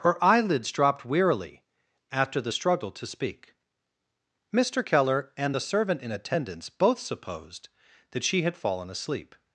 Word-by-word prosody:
Her 175 0 +4
eyelids 185 - +5
dropped 140 -2 +2
wearily, 150 - +1 0.5
after 135 +1 0
the 115 -2 -4
struggle 175 - 0
to - - -11
speak. - - -7 1.0
Mister 250 +3 +2
Keller 135 - +2
and 140 0 -1
the 135 - 0
servant 195 -6 0
in 115 -2 -7
attendance 100 - -4
both 240 +7 +3
supposed 245 - -10 0.4
that - - -5
she 185 -2 +3
had 170 +1 -1
fallen 90 - -4
asleep. 95 - -6
145 Hz, 145 wpm, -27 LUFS, 130-185 Hz, 1.0 s, eyelids